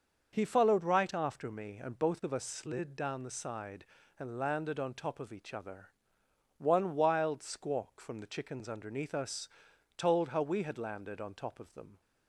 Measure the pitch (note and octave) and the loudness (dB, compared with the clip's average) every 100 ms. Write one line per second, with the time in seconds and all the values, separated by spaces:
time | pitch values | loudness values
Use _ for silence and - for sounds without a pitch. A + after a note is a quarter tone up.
0 | _ _ _ - G#3+ B3 A3 G3+ E3+ F#3 | _ _ _ 0 4 6 8 8 6 4
1 | F#3+ F3+ D3+ - B2 G#2+ G#2+ G#2 B2+ A2+ | 4 0 -2 -2 -8 -6 -8 -8 -10 2
2 | D#3+ E3+ D#3+ C3 - - D#3 D3 D#3 C3+ | 2 2 -2 -2 -2 -8 -4 -4 -4 -4
3 | C#3+ C3+ B2+ - B2+ A2+ G2+ G2+ - - | -4 -4 -6 -6 -6 -6 -6 -10 -16 -20
4 | _ _ C3 A#2+ C3+ D3+ D#3 D3 C3+ B2 | _ _ -8 -2 0 0 -2 -2 -4 -4
5 | D#3+ - A#2 G#2+ - A2 F#2+ F#2+ G2 _ | -6 -6 -10 -10 -10 -8 -8 -12 -16 _
6 | _ _ _ _ _ _ C#3+ F3 G3 D3 | _ _ _ _ _ _ 4 4 4 4
7 | D#3 D#3+ D#3+ C#3 - - D3 C#3 G#2 - | 4 4 2 -2 -8 -8 -2 -2 -4 -14
8 | - A2+ G#2 - - C3 A#2 A2 G#2+ B2 | -10 -10 -6 -8 -6 -8 -6 -8 -6 -6
9 | D3 D3 C3 - - - - _ _ - | -2 -4 -4 -6 -10 -16 -20 _ _ 2
10 | F3 E3+ D#3+ D#3 C#3+ G3 D#3 C3 A2+ G#2 | 4 6 4 0 0 0 -2 -4 -6 -6
11 | G2+ G2+ G#2 G2 A#2+ - G2 - G#2 G#2 | -8 -8 -8 -6 -8 -8 -14 -14 -16 -20
12 | _ _ | _ _